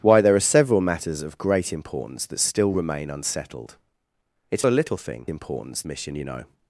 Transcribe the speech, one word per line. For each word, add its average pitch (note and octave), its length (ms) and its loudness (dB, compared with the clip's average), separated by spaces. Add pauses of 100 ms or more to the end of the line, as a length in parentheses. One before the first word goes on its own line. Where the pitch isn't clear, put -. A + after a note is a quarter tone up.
"Why, A2 200 8
there G2+ 140 8
are G2 40 4
several B2 420 4
matters E2+ 400 -2
of D2+ 160 -12
great G2 340 0
importance C2 560 -8
that - 120 -10
still G2+ 340 2
remain D#2+ 380 -4
unsettled. C#2+ 680 -10 (760)
It's - 160 -2
a B2+ 40 6
little C3 260 0
thing, A#1+ 320 -12
importance C2 580 -8
mission, C#2+ 300 -10
you C#2+ 100 -8
know. B1 180 -10 (260)